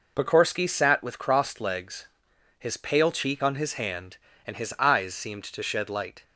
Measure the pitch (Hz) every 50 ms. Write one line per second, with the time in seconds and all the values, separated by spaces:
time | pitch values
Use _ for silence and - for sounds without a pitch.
0 | _ _ _ - 135 - - 165 - - - - 180 175 - - 147 139 143 -
1 | - 123 - - - - 131 139 139 - - - 110 98 92 92 90 104 - -
2 | - _ _ _ _ _ _ _ _ _ _ _ - 117 - - - - 147 151
3 | 156 170 156 - - 135 143 - 135 139 139 135 151 143 - - 113 101 90 87
4 | 92 92 - - _ _ _ _ _ - 104 110 117 - - - 131 143 139 107
5 | 95 92 - - - 113 104 104 98 - - - 107 - - 110 104 - 101 104
6 | 98 82 - - _ _ _